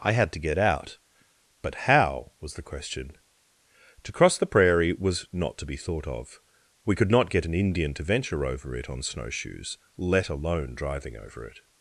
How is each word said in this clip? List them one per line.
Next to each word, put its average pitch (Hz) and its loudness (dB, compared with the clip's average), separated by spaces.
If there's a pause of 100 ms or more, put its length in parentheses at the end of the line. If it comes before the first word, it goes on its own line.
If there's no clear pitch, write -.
I 107 0
had 113 4
to 85 -8
get 78 0
out; 92 0 (640)
but - -6 (100)
how, 76 2 (100)
was 76 -12
the - -12
question. 67 -10 (920)
To - -12
cross - 4
the - 0
prairie 87 6
was 92 -2
not 87 -4
to - -12
be 69 -6
thought 78 -6
of; 60 -10 (460)
we 101 2
could 104 4
not 120 6
get 85 2
an 82 -2
Indian 85 2
to - -8
venture 90 0
over 64 -6
it 62 -8
on 64 -8
snowshoes, - -10 (180)
let 92 0
alone 76 -4
driving 69 -6
over 53 -16
it. - -20 (200)